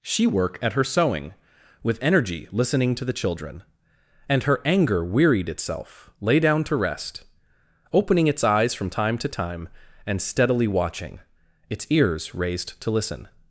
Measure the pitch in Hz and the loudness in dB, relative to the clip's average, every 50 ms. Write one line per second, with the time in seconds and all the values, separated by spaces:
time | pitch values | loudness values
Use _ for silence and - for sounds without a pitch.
0 | _ - - - 226 240 107 95 90 90 - - - 113 - 135 131 - - 175 | _ -4 0 2 2 2 4 2 0 0 -2 -2 -4 0 2 2 0 2 2 2
1 | 170 143 98 73 69 78 - _ _ _ _ _ _ - _ _ - 117 113 - | 2 2 0 -2 -6 -10 -16 _ _ _ _ _ _ -20 _ _ -2 -2 -2 0
2 | - 151 190 175 120 92 87 78 76 - 95 107 123 - - 135 127 123 123 - | 2 2 4 4 2 0 -6 -8 -8 -6 -2 -2 0 0 2 2 2 0 0 -2
3 | 127 123 120 - - 95 87 80 76 71 64 - - _ _ _ _ _ _ _ | -4 -6 -4 -2 -2 -2 -2 -4 -8 -12 -12 -14 -18 _ _ _ _ _ _ _
4 | _ _ _ _ - - 139 135 - 143 139 - - 147 180 196 170 120 101 87 | _ _ _ _ -4 -2 -2 0 2 2 0 0 2 0 2 4 4 4 2 0
5 | 85 87 92 127 165 165 127 98 85 85 78 - - - 80 62 - - - - | 0 0 2 4 4 4 4 2 0 -4 -6 -6 -6 -6 -6 -8 -8 -14 -18 -20
6 | - - _ _ 101 107 131 165 160 156 151 156 156 - 160 123 98 85 73 - | -20 -20 _ _ 0 2 2 4 4 2 2 0 0 -2 -2 -2 0 -2 -4 -6
7 | - - - - - - _ _ _ _ _ _ _ _ _ _ _ _ - - | -10 -12 -12 -16 -20 -20 _ _ _ _ _ _ _ _ _ _ _ _ 0 0
8 | 202 - 190 175 160 151 139 - - 110 104 107 113 117 - - 101 90 - - | 4 4 2 4 4 2 2 2 2 4 4 4 2 0 0 -4 -4 -4 -2 -2
9 | 107 110 117 117 - 135 - - 90 85 87 85 85 - - - - - - - | -2 -2 -2 -2 -4 -6 -4 -4 -6 -6 -6 -10 -10 -12 -14 -20 -20 -20 -20 -12
10 | - 107 101 92 - - - - 123 123 123 120 120 107 95 90 87 85 - - | -6 -4 -2 -2 -2 -2 2 2 2 2 4 2 0 2 2 0 0 0 -4 -8
11 | 90 - - 85 - _ _ _ _ _ _ _ _ _ 104 - - - 151 160 | -12 -12 -14 -18 -20 _ _ _ _ _ _ _ _ _ -8 -8 -2 0 4 4
12 | 135 92 80 78 - - - 92 90 87 87 87 - - - _ - 113 110 110 | 4 4 2 -2 -6 -8 -4 -4 -4 -2 -2 -4 -6 -10 -12 _ -6 -2 -2 -2
13 | 104 - 78 60 55 - _ - _ _ | -2 -4 -8 -12 -12 -20 _ -20 _ _